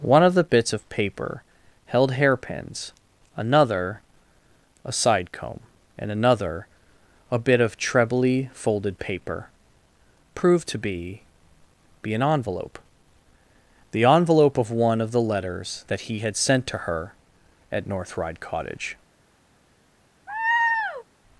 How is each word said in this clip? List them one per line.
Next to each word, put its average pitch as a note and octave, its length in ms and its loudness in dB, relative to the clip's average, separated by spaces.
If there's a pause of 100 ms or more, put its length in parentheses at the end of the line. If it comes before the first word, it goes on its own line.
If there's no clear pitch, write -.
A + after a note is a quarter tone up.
One C3+ 200 8
of F3+ 100 6
the F3+ 100 4
bits A#2 300 2
of - 160 -8
paper - 540 -6 (420)
held C3 280 2
hairpins; - 800 -2 (460)
another A2 640 0 (840)
a - 80 -8
side G2+ 400 0
comb; - 280 -12 (360)
and - 140 -8
another, G#2 560 0 (640)
a B2 60 0
bit A#2+ 240 4
of A2+ 160 0
trebly B2+ 800 0
folded G#2 420 -2
paper, F2+ 520 -8 (840)
proved F3+ 360 2
to A#2+ 100 -8
be F#2+ 420 -8 (800)
be G#2+ 140 -4
an A#2 80 0
envelope B2 560 -2 (1120)
the A2+ 140 2
envelope D#3 520 6
of A#2 140 -2
one A#2 300 2
of A2+ 100 -4
the A#2+ 100 2
letters F#2+ 680 -4
that G2 140 -4
he G#2+ 180 -8
had G#2+ 180 -4
sent C3 300 2
to - 100 -8
her E2 360 -6 (560)
at G2+ 160 -4
North F#2+ 300 -8
Ride E2 240 -6
Cottage. - 560 -8 (2500)